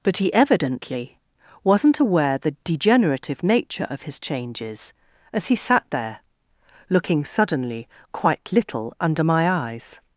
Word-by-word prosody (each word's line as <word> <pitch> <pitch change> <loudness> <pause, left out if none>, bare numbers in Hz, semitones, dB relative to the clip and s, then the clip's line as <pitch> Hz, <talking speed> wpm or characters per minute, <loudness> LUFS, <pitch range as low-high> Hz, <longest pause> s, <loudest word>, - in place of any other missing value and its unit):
But 195 -3 +1
he 195 -2 0
evidently 130 - +1 0.4
wasn't 205 +11 +5
aware 165 - +3
the 150 +1 -3
degenerative 165 - +2
nature 225 +6 +1
of 140 - -9
his 145 -3 -5
changes 120 -5 -7 0.4
as 215 - -2
he 250 - +4
sat 245 +3 +2
there, 110 -1 -5 0.7
looking 175 -4 +1
suddenly 130 - -2 0.2
quite - - -1
little 125 - -1
under 160 -1 +1
my 165 +2 +3
eyes. 115 -11 -5
160 Hz, 130 wpm, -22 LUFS, 130-200 Hz, 0.7 s, wasn't